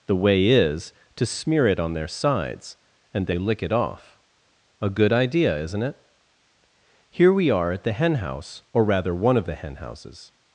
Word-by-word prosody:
The 100 - +1
way 95 0 +4
is, 85 - +3 0.2
to - - -1
smear 155 -5 +1
it 95 - +1
on 80 -1 -3
their 80 -1 -6
sides, - - -3 0.4
and 95 -3 -3
they 90 - -1
lick 105 +4 -2
it - - -5
off. - - -3 0.6
A 100 - -1
good 105 +2 +2
idea, 130 - +2
isn't 90 +9 -5
it? 135 +4 -5 1.1
Here 180 +2 +6
we 190 -6 +2
are 85 -1 0
at 95 +3 -7
the 115 - -1
hen 165 +7 +1
house, 70 - -8
or 115 - +4
rather 95 -4 0
one 120 +8 +2
of 115 - -1
the - - -7
hen - - -12
houses." - - -16
105 Hz, 190 wpm, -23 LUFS, 90-125 Hz, 1.1 s, Here